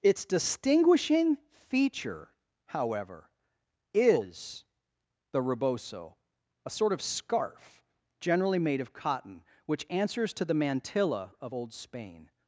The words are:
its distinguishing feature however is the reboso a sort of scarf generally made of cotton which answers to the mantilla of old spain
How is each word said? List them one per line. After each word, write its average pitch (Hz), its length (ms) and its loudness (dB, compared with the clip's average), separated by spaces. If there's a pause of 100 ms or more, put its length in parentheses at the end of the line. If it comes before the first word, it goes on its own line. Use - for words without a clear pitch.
its 196 240 2
distinguishing 311 1120 4 (120)
feature - 840 -4 (300)
however 104 640 -4 (640)
is 151 720 2 (640)
the 143 80 0
reboso 120 760 -4 (500)
a - 40 -6
sort 214 220 0
of 165 100 -2
scarf - 800 -6 (380)
generally 180 400 2
made 147 220 0
of 123 100 -10
cotton 110 520 -6 (240)
which 151 220 -4
answers 202 440 -2
to - 100 -6
the 160 120 0
mantilla 139 840 0
of 131 160 -10
old 120 200 -8
spain 90 580 -16 (160)